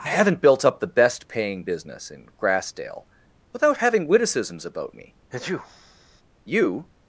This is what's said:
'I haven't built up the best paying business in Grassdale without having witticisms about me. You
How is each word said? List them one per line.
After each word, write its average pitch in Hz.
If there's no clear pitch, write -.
'I -
haven't 196
built 139
up 127
the 101
best 120
paying 101
business 80
in 64
Grassdale 95
without 294
having 220
witticisms 120
about 78
me. -
You 135